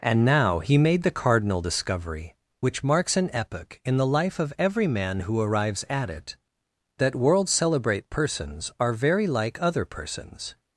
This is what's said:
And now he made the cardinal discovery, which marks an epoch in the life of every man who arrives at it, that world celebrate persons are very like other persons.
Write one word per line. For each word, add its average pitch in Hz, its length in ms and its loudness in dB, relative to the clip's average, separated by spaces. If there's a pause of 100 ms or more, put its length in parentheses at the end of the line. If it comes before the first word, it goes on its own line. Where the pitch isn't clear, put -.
And 117 240 4
now 123 340 4
he 113 180 4
made 165 260 4
the 180 80 2
cardinal 104 500 2
discovery, 85 760 -4 (260)
which 127 220 -2
marks 156 340 2
an 185 140 0
epoch - 520 -6
in 131 140 0
the 135 80 2
life 151 320 0
of 147 200 -2
every 196 300 0
man 95 340 -2
who 110 180 -2
arrives 104 500 0
at 135 200 -2
it, - 260 -12 (600)
that 131 180 0
world 175 340 2
celebrate 123 600 0
persons 80 680 -6
are 120 120 2
very 156 340 0
like 117 360 -2
other 170 240 0
persons. - 680 -12 (200)